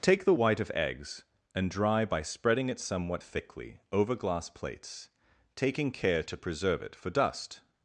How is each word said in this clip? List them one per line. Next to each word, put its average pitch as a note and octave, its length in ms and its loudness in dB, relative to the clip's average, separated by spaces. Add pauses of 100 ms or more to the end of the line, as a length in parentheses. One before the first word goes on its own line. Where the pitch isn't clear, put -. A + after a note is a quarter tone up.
Take F#3+ 240 4
the G3 100 6
white A2+ 280 4
of G2 160 -2
eggs, C#2+ 480 -4 (320)
and F#2 160 0
dry G#2+ 340 2
by E2 160 -2
spreading A#2+ 480 0
it A#2+ 100 -6
somewhat F2 440 -4
thickly - 580 -10 (140)
over G#2 200 2
glass F#2 360 -4
plates, - 580 -12 (480)
taking C#3 340 0
care F2+ 320 2
to - 140 -8
preserve E2+ 460 -2
it - 120 -12
for - 160 -10
dust. - 520 -2 (220)